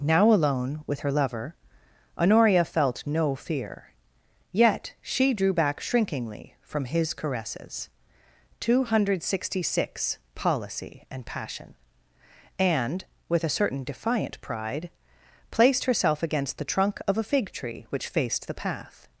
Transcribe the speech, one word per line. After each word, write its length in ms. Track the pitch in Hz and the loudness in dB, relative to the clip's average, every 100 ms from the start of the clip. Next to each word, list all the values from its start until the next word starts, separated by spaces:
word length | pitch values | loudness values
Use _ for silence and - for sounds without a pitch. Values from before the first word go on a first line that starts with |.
Now, 300 | 143 160 214 | 4 4 6
alone 480 | 208 151 127 127 151 - | 6 4 2 -2 -4 -4
with 140 | 139 | -2
her 100 | 143 | 0
lover, 440 | 147 135 113 127 - _ _ _ _ _ - | 2 0 -2 -8 -12 _ _ _ _ _ 0
Honoria 480 | 175 220 220 180 | 4 6 6 6
felt 380 | 165 165 139 - | 4 2 2 0
no 300 | - 156 151 | -4 0 0
fear, 580 | 135 - 147 107 - - _ _ _ _ _ _ | -2 -4 -4 -4 -10 -18 _ _ _ _ _ _
yet 420 | 185 233 - - - | 4 4 2 -10 -16
she 320 | - - 269 | -10 0 0
drew 220 | 220 196 | 2 2
back 260 | 170 147 147 | 2 0 -2
shrinkingly 760 | - 240 214 139 117 107 - _ | 0 0 0 -2 -6 -8 -14 _
from 200 | _ 147 | _ -6
his 280 | 127 165 160 | -2 0 -2
caresses, 760 | - 151 123 113 - - - - _ _ _ _ _ _ _ | -4 -4 -4 -6 -12 -12 -12 -14 _ _ _ _ _ _ _
two 260 | - 247 | 2 2
hundred 360 | 254 214 202 190 | 4 2 2 0
sixty 600 | - 185 - 185 170 - | -2 -4 -2 -4 -2 -2
six 360 | 127 - - - _ | -2 -4 -6 -6 _
POLICY 680 | - 180 135 104 - - 127 - | -4 0 0 -4 -8 -10 -14 -12
AND 160 | 131 - | -12 -8
PASSION, 480 | 135 110 - - - _ _ _ _ _ - - - | -8 -8 -10 -14 -20 _ _ _ _ _ -20 -20 0
and, 480 | 190 147 120 180 - _ _ | 2 2 0 -4 -8 _ _
with 140 | 165 | 0
a 60 | 165 | 0
certain 340 | - 208 139 | 0 -2 -2
defiant 580 | 131 135 226 254 254 - | -6 -4 -2 0 -2 -8
pride, 480 | - 113 110 139 170 _ _ _ _ _ _ | -8 -6 -4 -6 -8 _ _ _ _ _ _
placed 340 | - 247 262 | 4 6 6
herself 380 | - 240 170 151 | 0 2 2 2
against 340 | 156 147 139 - | 0 -2 -4 -6
the 80 | |
trunk 320 | - - 202 - - | -4 0 0 0 0
of 120 | 202 | 0
a 40 | |
fig 280 | 214 277 196 | 2 0 0
tree 340 | - 120 117 113 | -8 -8 -8 -6
which 160 | 135 - | -6 -2
faced 400 | 165 123 - - | 0 0 -4 -6
the 80 | |
path. 520 | - 190 120 - - - _ | -6 -6 -6 -12 -20 -20 _